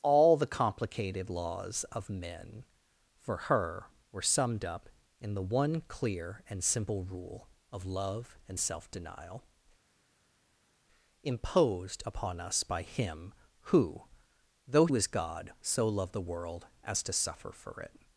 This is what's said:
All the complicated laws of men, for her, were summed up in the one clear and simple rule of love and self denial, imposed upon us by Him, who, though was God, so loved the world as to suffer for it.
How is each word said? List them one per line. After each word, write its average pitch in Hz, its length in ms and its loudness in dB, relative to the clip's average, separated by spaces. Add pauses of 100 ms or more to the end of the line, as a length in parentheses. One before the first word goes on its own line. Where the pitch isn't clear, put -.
All 147 320 10
the 147 120 2
complicated 98 800 -2
laws 87 600 -4
of - 180 -6
men, 90 560 -8 (540)
for - 180 -4
her, 95 480 0 (260)
were 95 120 -6
summed 120 420 2
up 87 240 -6 (300)
in 104 160 -4
the 95 80 -2
one 143 440 2
clear 95 640 -4
and 95 140 -4
simple 104 400 0
rule 92 440 -10 (240)
of 92 140 -10
love 98 640 -4
and 95 120 -6
self - 320 -4
denial, 87 540 -12 (1800)
imposed 113 840 2
upon 98 340 -4
us - 220 -2
by 85 180 -2
Him, 87 540 -6 (320)
who, 120 380 4 (640)
though 151 220 6
was 123 180 2
God, 82 460 -4 (100)
so - 260 2
loved 98 260 -2
the 107 60 -2
world 85 460 -6 (160)
as - 220 -4
to - 80 -4
suffer - 400 -4
for - 280 -14
it. 50 200 -14 (180)